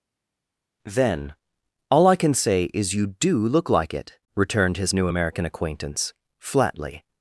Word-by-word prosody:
Then, 100 - -1 0.6
all 175 +4 +7
I 185 0 +7
can 155 -4 +2
say 90 -6 +1
is 100 -2 -1
you 100 -2 -2
do 180 -4 +2
look 120 +10 +1
like 80 -1 +1
it,' - - -10 0.2
returned 100 -3 +1
his 95 -1 0
new 95 -2 +1
American 85 -1 -2
acquaintance, 75 -3 -5 0.3
flatly. - - -2
95 Hz, 140 wpm, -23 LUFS, 85-115 Hz, 0.6 s, all